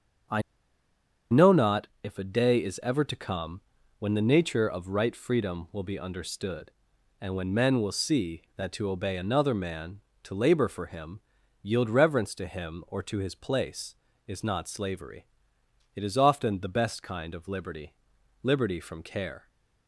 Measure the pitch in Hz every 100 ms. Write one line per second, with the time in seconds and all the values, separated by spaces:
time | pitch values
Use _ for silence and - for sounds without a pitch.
0 | _ _ _ 214 - _ _ _ _ _
1 | _ _ _ 123 185 175 107 104 - _
2 | 104 - 98 110 123 120 95 - 120 135
3 | 143 - - 90 82 92 _ _ _ _
4 | 104 107 107 156 165 117 110 92 92 98
5 | 117 - - 123 101 87 82 104 92 98
6 | 90 92 82 - 98 80 - _ _ _
7 | _ _ 98 95 92 104 131 131 101 -
8 | - 147 87 82 _ - 95 - 101 95
9 | 98 92 95 135 143 107 87 80 82 101
10 | _ _ - 98 131 170 113 - 82 82
11 | 78 104 _ _ _ _ 101 117 117 120
12 | 160 139 98 - 90 95 85 85 - 101
13 | - 107 95 - - 131 76 - - _
14 | _ _ - 95 110 90 - - 101 92
15 | 64 52 _ _ _ _ _ _ _ -
16 | 101 110 139 139 117 98 95 120 113 -
17 | - 90 82 85 82 98 90 78 76 _
18 | _ _ _ _ 120 139 110 87 - 82
19 | - 107 92 - _ _ _ _